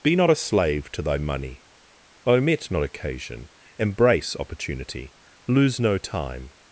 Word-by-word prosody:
Be 150 +3 +5
not 175 -2 +6
a 160 - +8
slave 75 - 0
to - - -5
thy 70 -2 -1
money; 70 -3 -6 0.6
omit 130 +6 +3
not 75 - 0
occasion, 65 -2 -8 0.3
embrace 115 +3 +3
opportunity, 65 0 -8 0.3
lose 130 0 +4
no 105 -5 +2
time. 65 -7 -7
100 Hz, 135 wpm, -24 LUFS, -, 0.6 s, a